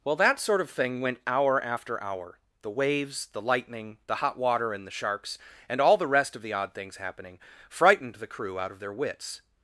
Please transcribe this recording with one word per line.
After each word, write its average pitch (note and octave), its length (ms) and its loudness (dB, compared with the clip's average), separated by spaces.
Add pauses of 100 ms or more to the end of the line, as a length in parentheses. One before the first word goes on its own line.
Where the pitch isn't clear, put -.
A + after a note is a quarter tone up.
"Well D3 120 0
that A#3 240 6
sort G3+ 220 2
of D#3 80 -4
thing B2+ 320 -2
went B2+ 260 -2
hour C3+ 360 2
after A#2+ 380 -6
hour. F#2 380 -8 (240)
The G#2+ 80 -6
waves, C#3 560 -2
the G#2+ 140 -8
lightning, A2+ 680 -2
the A2 80 0
hot C3+ 240 -2
water A#2+ 360 0
and G2 120 -10
the F#2 60 -14
sharks, - 460 -6 (300)
and B2+ 120 -4
all E3+ 180 6
the E3+ 100 -2
rest C#3 280 4
of A2+ 60 -12
the G#2+ 120 -6
odd G2 200 -2
things G2 240 -12
happening, F#2 420 -12 (300)
frightened D#3+ 460 4
the A2+ 120 -12
crew F#2+ 320 -6
out F#2+ 120 -4
of G2 80 -16
their G2+ 140 -8
wits. - 480 -8 (220)